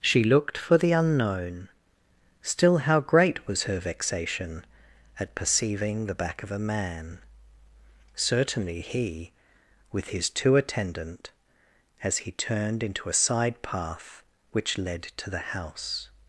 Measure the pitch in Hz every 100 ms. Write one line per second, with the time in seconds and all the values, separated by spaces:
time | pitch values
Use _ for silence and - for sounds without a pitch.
0 | - 131 110 139 - - - 170 170 165
1 | 165 147 107 95 87 87 92 _ _ _
2 | _ _ _ _ - - 175 175 135 156
3 | 139 160 180 - - 98 - 95 87 -
4 | - 92 85 - 90 82 - - - -
5 | - - 95 - - - 113 101 104 107
6 | 107 92 87 - 98 101 107 107 92 82
7 | 80 87 - - - - - - - -
8 | - - - 120 135 123 92 85 - 123
9 | 113 80 85 _ _ _ _ _ _ 101
10 | - 95 - - 135 139 135 - 95 85
11 | 82 87 - _ _ _ _ _ _ _
12 | 98 - - - - 107 107 110 113 95
13 | - - - 117 120 120 - 95 82 82
14 | - - _ _ _ 110 - - 90 85
15 | - - - 90 - 95 80 - - -
16 | - -